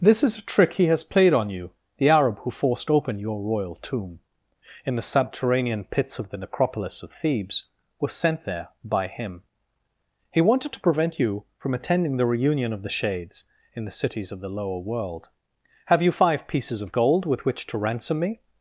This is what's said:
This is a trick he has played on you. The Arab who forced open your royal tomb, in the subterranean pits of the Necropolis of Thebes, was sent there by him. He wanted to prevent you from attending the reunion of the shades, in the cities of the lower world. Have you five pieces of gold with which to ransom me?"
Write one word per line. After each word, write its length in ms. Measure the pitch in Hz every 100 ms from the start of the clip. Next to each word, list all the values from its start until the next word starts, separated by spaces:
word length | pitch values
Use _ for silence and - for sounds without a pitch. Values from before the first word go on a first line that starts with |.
This 200 | 185 226
is 120 | 247
a 60 | -
trick 320 | - - 175
he 140 | - 165
has 160 | 160
played 280 | - 196 190
on 200 | 135 104
you. 180 | 92 87 _ _ _
The 100 | 135
Arab 300 | 156 131 104
who 100 | 127
forced 400 | - 135 120 -
open 300 | 151 143 104
your 200 | 104 107
royal 360 | 101 110 92
tomb, 420 | 82 - 123 95 82 _ _ _ _ _ -
in 120 | -
the 80 | 120
subterranean 800 | - 139 131 - 123 127 123 110
pits 340 | 95 - 131 -
of 140 | 104
the 60 | 98
Necropolis 680 | 95 - 127 107 92 -
of 80 | -
Thebes, 540 | - 160 123 98 - _ _ _ _
was 120 | 143
sent 320 | - 165 160
there 260 | - 85 82 _
by 240 | 107 104 92
him. 360 | - 110 87 _ _ _ _ _ _ _ _ _
He 100 | 165
wanted 300 | 170 262 294
to 80 | -
prevent 400 | 180 147 165 -
you 240 | 117 101 _ _
from 160 | 135
attending 420 | 123 - 180 165 131
the 80 |
reunion 480 | 120 120 139 147 120
of 80 | 107
the 80 | 101
shades, 540 | - 107 92 85 - - _ _
in 100 | -
the 60 | 107
cities 400 | - 135 113 98
of 80 | 95
the 100 | 95
lower 300 | 101 101 90
world. 500 | 95 117 98 82 - _ _ _ _ _
Have 160 | - 170
you 100 | 175
five 380 | - 175 143 -
pieces 340 | 143 - 110
of 120 | 101
gold 340 | 123 120 175
with 220 | 180 127 131
which 180 | - -
to 120 | 110
ransom 400 | 107 120 - 156
me?" 220 | 180 226 _ _